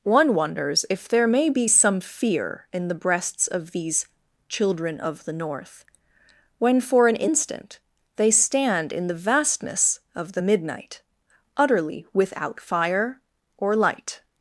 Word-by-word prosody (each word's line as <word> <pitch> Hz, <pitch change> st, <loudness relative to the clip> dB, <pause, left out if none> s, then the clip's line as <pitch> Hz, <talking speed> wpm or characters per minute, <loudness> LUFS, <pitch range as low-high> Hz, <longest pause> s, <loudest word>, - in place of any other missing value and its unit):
One 260 Hz, +6 st, +5 dB
wonders 145 Hz, -4 st, 0 dB
if 190 Hz, 0 st, -5 dB
there 235 Hz, 0 st, +3 dB
may 275 Hz, +7 st, +3 dB
be 255 Hz, -5 st, 0 dB
some 215 Hz, -3 st, +7 dB
fear 195 Hz, +2 st, -4 dB
in 180 Hz, -1 st, -6 dB
the 180 Hz, -, -4 dB
breasts 175 Hz, +1 st, -1 dB
of 175 Hz, -2 st, -7 dB
these 160 Hz, -2 st, -2 dB, 0.4 s
Children 170 Hz, -7 st, -3 dB
of 160 Hz, -2 st, -8 dB
the 160 Hz, -, -8 dB
North, 155 Hz, -4 st, -10 dB, 0.7 s
when 250 Hz, +2 st, +3 dB
for 245 Hz, -1 st, +4 dB
an 230 Hz, -, +3 dB
instant 310 Hz, +5 st, -2 dB, 0.4 s
they 220 Hz, 0 st, +2 dB
stand 225 Hz, -, +3 dB
in 175 Hz, +1 st, -5 dB
the 175 Hz, -, -4 dB
vastness 280 Hz, -, +2 dB, 0.2 s
of 170 Hz, +3 st, -9 dB
the 180 Hz, -, -4 dB
midnight, 180 Hz, -5 st, -3 dB, 0.6 s
utterly 240 Hz, -, +1 dB
without 195 Hz, -1 st, -2 dB
fire 195 Hz, +9 st, -2 dB, 0.4 s
or 200 Hz, +2 st, -1 dB
light. 215 Hz, -1 st, -1 dB
195 Hz, 140 wpm, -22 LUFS, 170-235 Hz, 0.7 s, some